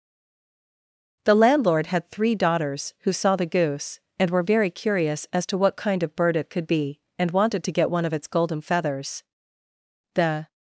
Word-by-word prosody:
The 210 -2 +7
landlord 220 - +5
had 175 -2 -2
three 220 +2 0
daughters, 165 -8 -1
who 195 - 0
saw 195 +2 +2
the 185 -1 -1
goose, 160 -4 -1 0.2
and 190 -3 +1
were 180 0 +2
very 210 0 +2
curious 165 -7 -2
as 180 -1 0
to 195 - -2
what 195 0 +3
kind 195 -3 -2
of 160 -2 -3
bird 170 -1 +2
it 155 -1 -4
could 175 -4 -5
be, 150 -3 -2 0.2
and 180 -1 0
wanted 195 0 +1
to 185 - -2
get 165 -1 +1
one 175 -1 0
of 165 - -3
its 155 -2 -4
golden 165 -2 -1
feathers. 150 -5 -3 0.9
The 155 -3 0
175 Hz, 180 wpm, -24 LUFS, 155-190 Hz, 0.9 s, The